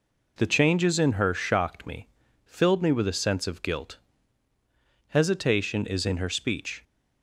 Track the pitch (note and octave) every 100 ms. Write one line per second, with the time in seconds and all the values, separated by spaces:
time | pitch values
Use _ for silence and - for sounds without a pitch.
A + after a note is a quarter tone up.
0 | _ _ _ - A2 - D3+ F3 F3+ D#3+
1 | D3+ G2+ F#2+ F2+ - G2+ E2+ - - D#2+
2 | - _ _ _ _ - F3 F#3+ F3 B2+
3 | G2 - G#2+ F#2+ - E2+ - D#2 - -
4 | _ _ _ _ _ _ _ _ _ _
5 | _ D3+ D#3+ F#3 C#3 G#2+ G2 G#2 G2+ F#2+
6 | G2 F2+ F2+ - - F#2+ - - _ _
7 | _ _